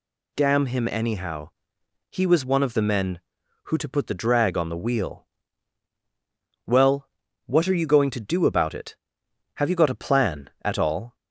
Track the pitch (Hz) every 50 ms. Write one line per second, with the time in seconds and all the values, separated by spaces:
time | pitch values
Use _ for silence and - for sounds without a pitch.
0 | _ _ _ _ _ _ _ - 143 139 143 143 143 123 123 127 120 - - 110
1 | 113 117 110 92 92 87 80 76 73 - _ _ _ _ _ _ _ _ _ _
2 | _ _ - - 190 175 175 156 131 127 135 135 139 127 - 117 104 104 104 98
3 | 95 92 90 - _ _ _ _ _ _ _ _ _ - 160 147 - 127 - 147
4 | 131 - 107 90 - 117 120 120 113 98 85 87 85 82 85 85 92 120 123 113
5 | 92 73 69 - _ _ _ _ _ _ _ _ _ _ _ _ _ _ _ _
6 | _ _ _ _ _ _ _ _ _ _ _ _ _ - 117 131 135 135 139 143
7 | _ _ _ _ _ _ _ _ _ - 120 156 165 180 190 175 165 139 151 147
8 | 143 139 - 120 107 - 156 185 175 127 90 90 80 78 - 58 - - - _
9 | _ _ _ _ _ _ _ _ _ _ _ - 143 151 185 165 165 139 123 _
10 | - - 139 139 127 92 80 71 71 - _ _ - 104 98 - 85 76 78 87
11 | 113 120 _ _ _ _